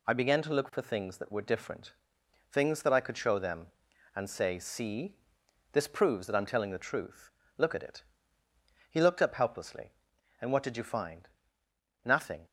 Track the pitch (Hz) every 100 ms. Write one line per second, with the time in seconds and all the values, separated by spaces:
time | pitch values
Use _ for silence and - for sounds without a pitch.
0 | - 120 127 147 156 143 135 - - 110
1 | 95 - - 104 104 113 - - - _
2 | _ _ _ _ _ 139 143 151 147 131
3 | - 117 120 101 92 82 85 _ _ _
4 | _ 101 98 - 95 90 - - 113 107
5 | 190 _ _ _ _ _ _ - - -
6 | 196 104 90 104 101 120 101 92 - 123
7 | - - - _ _ - 160 - - -
8 | _ _ _ _ _ _ _ _ _ 160
9 | 175 170 175 - 123 - 80 - - _
10 | _ _ _ _ 120 139 135 117 110 117
11 | 85 82 - _ _ _ _ _ _ _
12 | 120 143 - 80 85